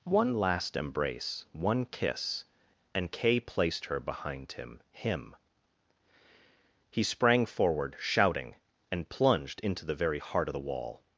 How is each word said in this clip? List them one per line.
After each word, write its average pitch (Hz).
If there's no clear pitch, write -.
One 190
last 92
embrace, 69
one 110
kiss, -
and 90
Kay 120
placed -
her 69
behind 67
him 60
him. -
He 113
sprang 120
forward, 78
shouting, 69
and 85
plunged 95
into 95
the 80
very 76
heart 80
of 71
the 69
wall. 65